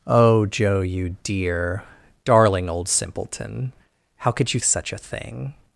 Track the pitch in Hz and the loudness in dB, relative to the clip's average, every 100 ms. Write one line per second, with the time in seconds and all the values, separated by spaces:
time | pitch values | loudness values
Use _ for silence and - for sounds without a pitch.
0 | - 120 117 110 104 - 104 98 92 92 | 2 4 6 4 2 0 0 0 -2 -4
1 | 90 92 - 98 90 85 87 95 - - | -6 -8 -6 -4 -2 -2 -4 -6 -10 -20
2 | _ _ - 117 110 95 90 85 87 - | _ _ 4 6 6 4 -2 -6 -2 -2
3 | 90 - - - 107 113 127 _ _ _ | -2 -8 -10 -10 -10 -8 -8 _ _ _
4 | _ _ 123 - 127 123 - 87 - - | _ _ -2 0 -2 0 -2 -2 -6 -12
5 | - - - 120 135 147 _ | -12 -12 -12 -10 -12 -12 _